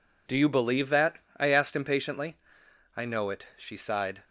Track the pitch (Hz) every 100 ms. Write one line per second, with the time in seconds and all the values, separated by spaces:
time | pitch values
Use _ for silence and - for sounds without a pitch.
0 | _ _ - 131 147 135 117 131 135 147
1 | 160 - _ - 143 139 143 151 139 139
2 | 143 139 156 - _ - _ _ _ -
3 | 120 113 101 98 - - - 107 - 104
4 | 98 98 _